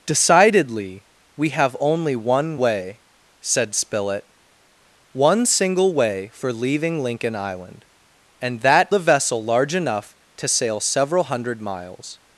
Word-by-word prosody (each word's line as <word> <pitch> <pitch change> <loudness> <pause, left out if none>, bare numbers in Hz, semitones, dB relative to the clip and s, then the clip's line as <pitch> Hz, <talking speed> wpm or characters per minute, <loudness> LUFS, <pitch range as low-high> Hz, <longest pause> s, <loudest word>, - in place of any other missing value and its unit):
"Decidedly 135 - +4 0.3
we 155 +2 -1
have 135 -3 0
only 150 -1 0
one 130 +7 -1
way," 105 -7 -3 0.4
said 105 -3 0
Spilett, 100 +1 -3 0.8
"one 155 - +3
single 190 -4 +3
way 100 -7 -1
for 130 -2 -5
leaving 150 +7 -3
Lincoln 120 -2 -5
Island, 95 -3 -10 0.5
and 125 -2 -6
that 135 +7 +5
a - - +5
vessel 140 - +2
large 125 +8 0
enough 105 - -4 0.2
to - - -7
sail 105 -1 +1
several 145 - +1
hundred 120 -4 -6
miles. 90 -3 -12
125 Hz, 125 wpm, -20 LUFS, 105-155 Hz, 0.8 s, that